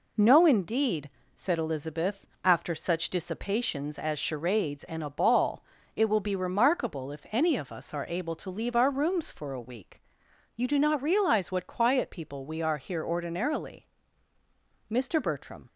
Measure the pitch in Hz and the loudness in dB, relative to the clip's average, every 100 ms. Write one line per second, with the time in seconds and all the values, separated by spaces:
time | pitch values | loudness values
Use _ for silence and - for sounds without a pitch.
0 | _ - 208 285 349 220 170 240 277 160 | _ 2 6 8 8 4 2 0 0 -2
1 | 147 _ _ - - 165 160 156 156 156 | -6 _ _ -10 -2 0 0 -2 -2 0
2 | 175 - - _ 185 170 - 160 - 165 | -2 -2 -18 _ 2 2 0 -4 0 0
3 | - 180 - 160 - 214 233 143 147 151 | 0 -4 -4 -6 -2 -2 -2 -4 -6 -4
4 | 156 147 - 151 165 214 160 143 - 165 | -4 -4 -4 -2 0 0 0 -4 -8 -6
5 | 151 - 196 240 135 - _ _ _ - | -6 0 4 4 2 -4 _ _ _ 0
6 | 214 214 196 190 185 190 254 339 214 139 | 2 2 0 -2 0 2 2 2 -4 -6
7 | 135 151 - 226 349 233 139 117 - 147 | -6 -10 -4 0 2 2 -2 -10 -8 -6
8 | - 175 165 165 190 185 233 233 269 262 | -4 -4 -4 -6 -6 -4 0 2 2 2
9 | 311 370 - - 147 131 120 120 - - | 0 0 -4 -8 -6 -6 -8 -12 -14 -20
10 | _ _ _ _ _ - 247 285 302 302 | _ _ _ _ _ -6 0 2 4 2
11 | 285 392 370 220 175 185 - - 233 269 | 2 2 4 2 2 -4 -4 0 2 2
12 | 175 - 156 139 139 160 160 147 - 175 | -2 -6 -8 -8 -6 -2 -2 -2 -4 -4
13 | 127 170 170 170 254 262 151 - _ _ | -2 -4 -2 -2 -2 -2 -6 -12 _ _
14 | _ _ _ _ _ _ _ _ _ 226 | _ _ _ _ _ _ _ _ _ -2
15 | 262 320 196 143 - 85 92 | 0 0 0 -4 -8 -16 -14